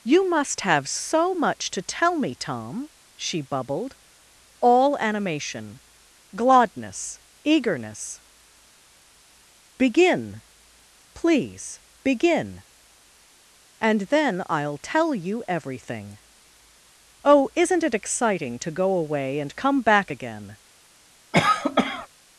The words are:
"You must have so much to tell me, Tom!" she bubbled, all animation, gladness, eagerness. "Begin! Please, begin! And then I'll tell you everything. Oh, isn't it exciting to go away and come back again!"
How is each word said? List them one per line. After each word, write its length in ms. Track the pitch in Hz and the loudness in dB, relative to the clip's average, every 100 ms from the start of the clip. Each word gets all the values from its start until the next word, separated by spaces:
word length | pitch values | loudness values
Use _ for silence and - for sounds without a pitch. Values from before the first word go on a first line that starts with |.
"You 240 | 226 339 381 | 4 4 4
must 340 | 330 277 - | 0 0 -4
have 280 | 196 151 139 | 2 2 2
so 460 | - - 320 349 | -8 0 2 2
much 340 | 370 220 - - | 0 -2 -2 -6
to 140 | - | -8
tell 340 | - - 339 349 | -8 0 0 2
me, 160 | 185 | -2
Tom!" 560 | 123 - 120 113 190 294 _ _ | -4 -8 -8 -8 -10 -10 _ _
she 240 | - - 170 | -12 -6 -6
bubbled, 580 | 135 135 127 143 262 - _ _ _ _ _ _ | -4 -6 -4 -6 -6 -12 _ _ _ _ _ _
all 380 | 240 240 277 285 | 4 6 4 2
animation, 840 | 214 208 196 151 - 120 107 123 _ _ _ _ _ | -2 -2 -2 -4 -6 -10 -12 -18 _ _ _ _ _
gladness, 880 | 190 240 262 226 127 107 - - - _ _ | 0 6 6 6 -2 -12 -10 -12 -14 _ _
eagerness. 760 | 285 311 233 143 107 107 - - _ _ _ _ _ _ _ _ _ _ _ _ _ _ _ - | 0 2 2 -4 -6 -12 -14 -16 _ _ _ _ _ _ _ _ _ _ _ _ _ _ _ 0
"Begin! 640 | 262 254 359 202 110 107 _ _ _ _ _ _ _ | 2 4 4 2 -4 -14 _ _ _ _ _ _ _
Please, 680 | - 339 302 117 92 - - _ _ | -4 0 2 0 -10 -16 -18 _ _
begin! 600 | 269 247 339 294 107 95 - _ _ _ _ _ _ _ _ _ _ _ | -2 0 2 2 -2 -12 -20 _ _ _ _ _ _ _ _ _ _ _
And 220 | 220 214 196 | 0 0 2
then 320 | 294 285 185 - | 0 2 -2 -2
I'll 320 | 160 147 147 | -2 -2 -6
tell 340 | - 311 330 | -2 0 0
you 300 | 247 165 226 - | -2 -4 -6 -4
everything. 720 | 170 139 127 - 113 101 104 _ _ _ _ _ _ _ _ _ _ | -6 -6 -12 -10 -12 -12 -18 _ _ _ _ _ _ _ _ _ _
Oh, 280 | 277 294 269 | 6 6 6
isn't 300 | 302 349 359 | 0 2 2
it 100 | 311 | 0
exciting 640 | 208 - - 233 185 135 120 | -2 -4 -2 0 0 -4 -8
to 140 | 175 | -8
go 240 | 156 190 | -2 0
away 420 | 185 151 147 135 143 | 0 0 -4 -4 -6
and 180 | 143 | -6
come 280 | - 269 277 | -2 0 2
back 280 | 226 208 - | 4 2 2
again!" 500 | 135 123 107 101 107 _ _ _ _ _ _ _ - 1077 1077 587 - - - - _ _ | -10 -10 -12 -16 -20 _ _ _ _ _ _ _ 0 2 0 0 -2 -2 -8 -14 _ _